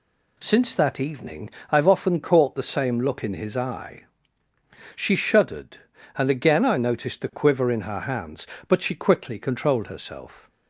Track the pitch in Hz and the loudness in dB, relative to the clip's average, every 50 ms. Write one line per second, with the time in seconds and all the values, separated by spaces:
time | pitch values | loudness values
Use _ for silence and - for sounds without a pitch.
0 | _ _ _ _ _ _ _ _ - - 214 240 247 - - - 156 135 - - | _ _ _ _ _ _ _ _ -2 2 2 2 2 2 0 0 0 0 0 -2
1 | 135 156 156 127 - - 78 78 104 107 - - - - - 147 147 185 190 - | -6 -6 -6 -10 -12 -12 -12 -12 -12 -14 -14 -20 -6 2 2 4 6 6 4 4
2 | - 190 175 156 - - 175 165 147 131 _ 135 127 - - 143 135 127 120 120 | 2 0 0 0 2 6 6 6 6 6 _ -6 -6 -4 -2 -2 0 0 0 0
3 | 123 139 131 - - 107 95 82 110 107 107 123 123 131 110 - - - - - | 0 -2 -2 -2 -6 -6 -6 -6 -6 -4 -4 -4 -4 -4 -6 -10 -12 -14 -16 -20
4 | _ _ _ _ _ _ _ _ _ _ _ _ _ _ _ - - - - - | _ _ _ _ _ _ _ _ _ _ _ _ _ _ _ -20 -20 -20 -12 -8
5 | - - 196 - - - - 214 190 - 82 73 67 _ - - _ _ _ _ | -2 0 0 0 0 4 4 4 4 4 -6 -12 -12 _ -20 -20 _ _ _ _
6 | - - _ - 135 135 139 123 - 160 151 170 240 269 196 135 117 120 120 113 | -20 -14 _ -2 0 0 0 2 4 4 4 4 2 2 2 0 0 0 -2 -2
7 | - 123 - - - 131 _ - - 147 139 127 131 123 120 110 - 107 104 92 | -4 -10 -8 -8 -8 -10 _ 2 2 2 2 2 0 0 0 -2 -4 -6 -6 -6
8 | 82 117 131 113 85 78 - - - - - - - _ 185 180 - - 175 _ | -6 -6 -6 -6 -6 -10 -12 -14 -16 -16 -16 -20 0 _ 0 0 0 -8 -8 _
9 | - - 180 - - - 117 98 - 139 127 - - 151 135 117 98 - 90 76 | 0 0 0 0 0 -10 -10 -8 -6 -6 -6 -2 0 0 0 0 -2 -8 -12 -12
10 | - - 78 67 64 - - - _ _ _ _ _ | -12 -12 -14 -14 -14 -18 -20 -20 _ _ _ _ _